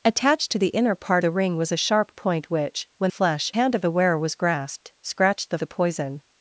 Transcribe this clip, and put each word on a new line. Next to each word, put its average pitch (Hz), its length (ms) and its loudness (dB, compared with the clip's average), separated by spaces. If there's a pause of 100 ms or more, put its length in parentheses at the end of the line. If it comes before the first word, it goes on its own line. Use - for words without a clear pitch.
Attached 269 480 2
to 214 80 -2
the 185 100 2
inner 226 260 0
part 180 280 2
the 170 100 2
ring 180 260 0
was 165 160 -2
a 170 40 0
sharp 214 380 0
point 170 360 -2
which, 151 480 -4
when 185 120 0
flesh 170 460 0
hand 240 220 2
of 196 80 -2
the 170 80 2
wearer 175 260 2
was 156 180 -2
grasped, 156 580 -4 (100)
scratched - 480 0
the 165 80 -2
the 156 80 -4
poison. 151 540 -4 (200)